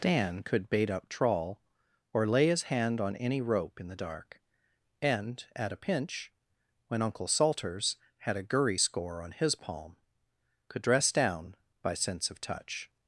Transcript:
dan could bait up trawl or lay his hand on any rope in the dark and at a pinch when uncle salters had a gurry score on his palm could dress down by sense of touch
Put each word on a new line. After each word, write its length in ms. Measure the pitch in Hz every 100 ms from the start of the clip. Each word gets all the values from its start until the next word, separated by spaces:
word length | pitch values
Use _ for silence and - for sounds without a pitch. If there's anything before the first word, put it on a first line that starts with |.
dan 400 | 180 165 92 90
could 280 | - 113 92
bait 200 | 107 107
up 180 | 95 _
trawl 540 | - 127 92 82 104 _ _ _ _ _
or 160 | 113 110
lay 200 | 123 156
his 160 | 170
hand 360 | - 131 117 117
on 160 | 98
any 240 | 101 123 135
rope 400 | 117 107 82 -
in 80 | 87
the 80 |
dark 460 | 92 87 78 - - _ _ _ _ _ _
and 460 | 147 110 110 123 -
at 160 | - 104
a 60 | 95
pinch 560 | - 165 160 - - _ _ _ _ _ _
when 120 | 117
uncle 260 | 110 - 90
salters 680 | - 156 147 95 92 - - _ _
had 180 | -
a 80 | 101
gurry 360 | 98 131 135 92
score 440 | - - 87 85
on 120 | 85
his 200 | - 160
palm 440 | - - 80 78 - _ _ _ _ _ _ _
could 120 | -
dress 300 | 120 131 -
down 440 | - 120 85 87 - _ _
by 100 | 95
sense 380 | 85 - 87 -
of 100 | -
touch 480 | - - - - - _